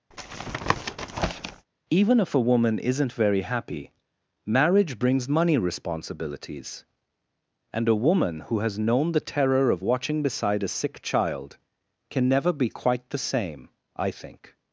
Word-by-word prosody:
Even 205 +8 +5
if 185 - -1
a 135 - +5
woman 115 -2 +3
isn't 130 0 0
very 105 -4 +2
happy, - - -5 0.5
marriage 150 - +4
brings 125 +2 +1
money 160 +2 +3
responsibilities, 80 - -5 0.9
and 115 +1 -1
a 110 - +5
woman 105 - +2
who 110 -3 0
has 105 -2 -2
known 125 +9 +2
the 155 - +2
terror 135 -3 +2
of - - -1
watching 145 +5 0
beside 105 -7 0
a - - -2
sick - - -4
child 70 0 -2 0.5
can 130 -1 +1
never 135 +7 +3
be 135 -8 -1
quite 125 0 -2
the 140 - -3
same, 95 - -3 0.3
I - - -1
think. - - -15
125 Hz, 135 wpm, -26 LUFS, 105-145 Hz, 0.9 s, Even